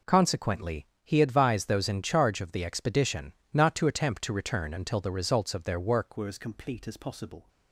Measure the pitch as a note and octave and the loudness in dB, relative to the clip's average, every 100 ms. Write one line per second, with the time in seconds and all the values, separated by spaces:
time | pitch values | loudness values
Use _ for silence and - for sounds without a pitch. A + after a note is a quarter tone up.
0 | - F#3+ F3+ D3+ - G2 E2+ D2+ - _ | 6 4 6 2 -2 -2 -4 -6 -10 _
1 | _ D3+ D3 B2+ C3 G#2+ - G2+ F#2+ G2 | _ 4 6 6 4 4 2 0 2 -2
2 | - E3 B2+ G2+ F#2 F2+ F2 - - C#3 | 0 2 2 0 -6 -4 -4 -4 0 0
3 | C3+ D#2+ D2 _ _ D3 D#3+ - D#3 - | 0 -2 -10 _ _ 2 2 2 -2 0
4 | D3+ G2+ - G2+ - F#2+ D2+ E2+ F#2 G#2+ | -2 -2 -4 -4 -2 -4 -4 -6 -4 -2
5 | F#2 F#2 F2 B2 - F#2 - F2 F#2 A#2 | -2 -4 0 0 0 -6 -4 -4 0 0
6 | - - G2+ G2 A#2+ G#2 - A#2 - - | 0 -8 -8 -8 -12 -10 -10 -10 -10 -10
7 | C3+ - G#2+ E2+ _ _ _ | -12 -10 -14 -14 _ _ _